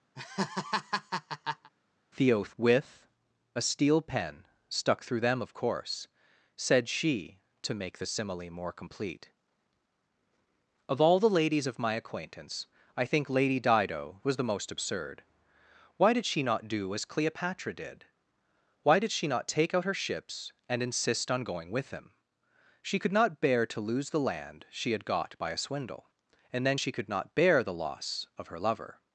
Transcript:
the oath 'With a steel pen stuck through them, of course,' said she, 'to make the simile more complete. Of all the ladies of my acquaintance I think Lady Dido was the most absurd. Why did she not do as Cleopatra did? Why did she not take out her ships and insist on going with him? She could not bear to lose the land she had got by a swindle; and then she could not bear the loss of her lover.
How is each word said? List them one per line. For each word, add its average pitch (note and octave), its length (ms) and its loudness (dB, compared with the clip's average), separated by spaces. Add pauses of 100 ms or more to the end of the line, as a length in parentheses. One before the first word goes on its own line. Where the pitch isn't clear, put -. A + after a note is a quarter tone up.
(2250)
the B2+ 180 6
oath G2+ 240 0
'With A#2+ 500 2 (480)
a A#2+ 60 -2
steel D3 400 4
pen E2+ 440 -6 (240)
stuck - 340 0
through A#2 180 -2
them, B2 200 2
of G2+ 120 -8
course,' - 540 -4 (480)
said B2+ 340 2
she, A#2+ 500 -2 (220)
'to - 120 -6
make G2 240 -6
the F#2+ 80 -6
simile F#2 440 -6
more F2 240 -8
complete. - 560 -10 (1600)
Of C3+ 100 -2
all E3+ 200 8
the A3 100 6
ladies D#3 380 2
of B2+ 120 -6
my A2+ 140 0
acquaintance E2 760 -8 (280)
I B2+ 100 0
think D3 240 0
Lady C3 300 2
Dido G2 640 2
was C3+ 140 0
the C#3 60 -2
most G#2+ 280 -2
absurd. D2+ 520 -6 (760)
Why G#3 160 6
did A#3+ 120 0
she - 180 -2
not A2 240 0
do G2+ 260 -2
as G#2+ 120 -4
Cleopatra D#3 680 -4
did? C#3 320 -12 (800)
Why D#3 160 8
did G#3+ 120 -2
she - 160 -2
not B2 200 0
take D#3+ 260 0
out F3+ 120 0
her F#3+ 80 -2
ships - 580 -8 (160)
and B2 160 -2
insist B2 480 -2
on B2+ 120 -2
going F2 280 -6
with C3 200 -4
him? - 220 -14 (680)
She - 180 -2
could F#3 140 0
not G#3 260 2
bear B2 280 4
to - 120 -6
lose A2+ 300 -2
the D#3+ 100 0
land D#2 500 -4
she - 220 -4
had G#2 140 -2
got F2 320 -2
by E2 140 -4
a D#2+ 60 -4
swindle; C3+ 520 -8 (420)
and B2+ 160 0
then C3+ 100 2
she C3+ 160 -2
could - 160 -6
not - 280 -4
bear D#3 280 6
the F#2+ 100 -4
loss - 540 -6 (100)
of F#2 100 -12
her E2+ 120 -10
lover. G#2+ 420 -4 (140)